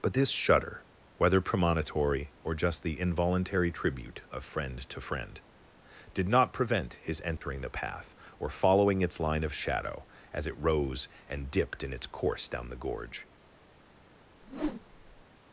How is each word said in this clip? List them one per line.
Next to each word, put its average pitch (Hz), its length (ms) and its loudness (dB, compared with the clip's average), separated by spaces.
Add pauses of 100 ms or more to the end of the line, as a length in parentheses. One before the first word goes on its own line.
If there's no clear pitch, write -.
But 98 140 -2
this 135 160 4
shudder, - 560 4 (320)
whether 90 240 6
premonitory 76 880 0 (100)
or 80 120 -4
just 85 300 0
the 80 140 -2
involuntary 90 720 2
tribute 65 520 -4 (100)
of 65 120 -10
friend 65 440 -6
to - 140 -8
friend, 58 400 -8 (720)
did 92 160 0
not 123 240 4
prevent 101 460 -2
his - 220 -2
entering 76 380 -6
the 60 100 -6
path - 460 -10 (220)
or - 100 -4
following 98 540 6
its 87 180 0
line 78 240 2
of - 100 -2
shadow - 540 -2 (240)
as - 160 -2
it 62 100 -6
rose 73 520 0 (180)
and 71 240 -6
dipped - 320 0
in 67 80 -6
its - 160 -4
course - 400 -2
down 60 220 -6
the 64 80 -10
gorge. 58 500 -8 (2250)